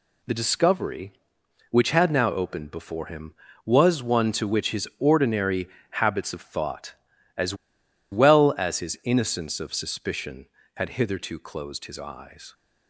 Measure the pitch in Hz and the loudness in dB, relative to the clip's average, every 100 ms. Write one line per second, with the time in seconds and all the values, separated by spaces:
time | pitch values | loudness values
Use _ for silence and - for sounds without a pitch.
0 | _ _ - 113 113 - 170 185 80 65 | _ _ -6 -4 -2 2 2 2 -4 -8
1 | 98 _ _ _ _ _ _ 120 120 165 | -12 _ _ _ _ _ _ 0 4 2
2 | 170 147 113 90 90 82 76 82 - 82 | 4 2 2 0 -4 -6 -8 -12 -8 -8
3 | 78 80 78 _ - - - 123 180 156 | -8 -10 -12 _ -20 -14 4 6 6 2
4 | 120 120 110 - 104 107 - 104 - _ | 2 2 2 0 0 0 0 -4 -6 _
5 | 143 156 131 110 98 92 90 - _ - | 2 4 4 2 0 0 -4 -12 _ 0
6 | 110 101 - 87 - 85 76 65 - _ | 0 0 -6 -10 -8 -6 -4 -6 -14 _
7 | _ _ _ - 90 98 _ _ _ _ | _ _ _ -6 -6 -6 _ _ _ _
8 | _ 101 139 151 147 - 90 - 85 - | _ 4 6 8 6 2 -4 -4 -8 -6
9 | 123 123 110 - 78 - 78 - - - | 0 0 0 -6 -8 -8 -8 -8 -8 -8
10 | - 85 76 67 67 _ _ - 92 - | -6 -8 -10 -14 -18 _ _ -8 -8 -2
11 | 110 98 - 82 - 80 73 71 - 73 | -2 -2 -8 -12 -10 -10 -8 -10 -12 -12
12 | 71 65 67 - - _ _ _ | -12 -14 -18 -20 -20 _ _ _